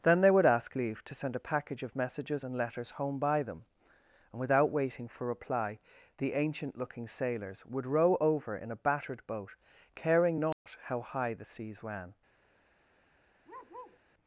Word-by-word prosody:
Then 170 Hz, +2 st, +7 dB
they 195 Hz, 0 st, +10 dB
would 190 Hz, -1 st, +7 dB
ask 120 Hz, +2 st, +5 dB
leave 115 Hz, -4 st, -3 dB
to -, -, -8 dB
send 135 Hz, -2 st, 0 dB
a -, -, -2 dB
package 145 Hz, -4 st, -3 dB
of 130 Hz, -, -8 dB
messages 135 Hz, +2 st, -2 dB
and 125 Hz, -1 st, -6 dB
letters 120 Hz, 0 st, -2 dB
home 140 Hz, -1 st, -3 dB
by 145 Hz, +1 st, +3 dB
them; 80 Hz, -9 st, -11 dB, 0.7 s
and 115 Hz, -, -11 dB
without 135 Hz, +3 st, +5 dB
waiting 130 Hz, -5 st, -2 dB
for 125 Hz, -, -8 dB
reply, 115 Hz, -3 st, -3 dB, 0.4 s
the 135 Hz, 0 st, -1 dB
ancient 145 Hz, -3 st, -1 dB
looking 120 Hz, -2 st, -7 dB
sailors 110 Hz, -6 st, -3 dB
would 130 Hz, +2 st, -5 dB
row 160 Hz, +7 st, +5 dB
over 150 Hz, -8 st, +2 dB
in 115 Hz, +4 st, -10 dB
a 115 Hz, -, -6 dB
battered 140 Hz, 0 st, -1 dB
boat, 105 Hz, -3 st, -8 dB, 0.4 s
caring 165 Hz, 0 st, +4 dB
naught 155 Hz, +1 st, -3 dB
how 125 Hz, -3 st, -3 dB
high 125 Hz, -1 st, -3 dB
the 105 Hz, -1 st, -12 dB
seas 110 Hz, -1 st, -6 dB
ran. 100 Hz, -3 st, -9 dB
130 Hz, 165 wpm, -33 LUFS, 115-145 Hz, 0.7 s, they